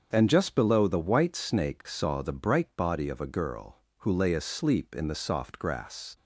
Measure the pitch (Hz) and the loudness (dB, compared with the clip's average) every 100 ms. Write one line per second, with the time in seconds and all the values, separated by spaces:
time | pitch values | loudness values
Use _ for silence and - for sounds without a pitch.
0 | _ 110 110 160 190 - 110 110 101 87 | _ 4 6 6 4 2 4 4 4 0
1 | 80 123 175 - - 110 73 67 - - | 2 2 2 -4 -2 0 0 -4 -12 -4
2 | 82 69 69 69 101 147 165 - 87 80 | -2 -2 -4 -4 0 0 0 -2 -2 0
3 | 71 65 69 92 76 57 52 - _ _ | -4 -6 -4 -4 -4 -6 -14 -20 _ _
4 | 110 90 92 82 - - 156 104 - 64 | -2 0 2 0 -4 -4 0 0 -2 -6
5 | 78 76 - 80 64 - 87 65 - - | -4 -4 -4 -4 -4 -6 -4 -4 -8 -14
6 | - - | -16 -18